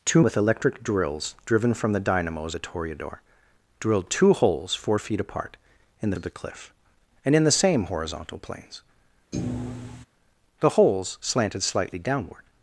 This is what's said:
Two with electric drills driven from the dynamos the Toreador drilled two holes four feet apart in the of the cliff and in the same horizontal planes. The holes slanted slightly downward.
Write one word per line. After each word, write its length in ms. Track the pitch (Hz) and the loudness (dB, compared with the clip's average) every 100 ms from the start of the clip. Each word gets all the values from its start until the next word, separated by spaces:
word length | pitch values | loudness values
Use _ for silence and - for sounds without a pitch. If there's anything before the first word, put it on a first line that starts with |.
Two 200 | - 165 | 4 4
with 160 | 117 110 | 6 4
electric 460 | 104 110 139 - | 2 2 0 -2
drills 520 | 117 101 78 76 - - | -2 0 0 -4 -10 -12
driven 280 | - 113 120 | 0 2 2
from 200 | 113 110 | 0 0
the 80 | 101 | 0
dynamos 540 | 98 92 82 80 80 | 0 0 -2 -6 -8
the 80 | 82 | -8
Toreador 600 | - 90 82 76 76 - _ _ _ _ _ _ | -10 -8 -8 -8 -12 -12 _ _ _ _ _ _
drilled 280 | 110 104 90 | 0 0 0
two 240 | - 196 | 4 6
holes 440 | 180 110 76 90 - | 6 4 2 -6 -6
four 240 | - 104 | -2 -2
feet 200 | - 101 | -2 -6
apart 360 | 92 - - - _ _ _ _ | -4 -8 -10 -16 _ _ _ _
in 100 | 107 | -4
the 60 | 87 | -4
of 60 | |
the 80 | 85 | -6
cliff 440 | - - - - _ _ _ _ _ 135 | -10 -14 -14 -20 _ _ _ _ _ 2
and 100 | 156 | 4
in 80 | |
the 80 | 156 | 4
same 320 | 143 196 147 | 4 4 2
horizontal 540 | 87 85 80 76 - - | 0 -4 -4 -8 -12 -14
planes. 440 | - 92 - - _ _ _ _ _ - - 120 120 - - - - _ _ _ _ _ | -12 -14 -16 -20 _ _ _ _ _ -6 -6 -6 -8 -10 -14 -16 -20 _ _ _ _ _
The 100 | 151 | 2
holes 480 | - 185 95 92 - | 6 4 4 -4 -8
slanted 420 | - 127 104 101 | -4 0 0 -2
slightly 360 | - 107 92 90 | -2 -2 -2 -4
downward. 440 | 104 139 87 - _ _ | -4 -4 -4 -14 _ _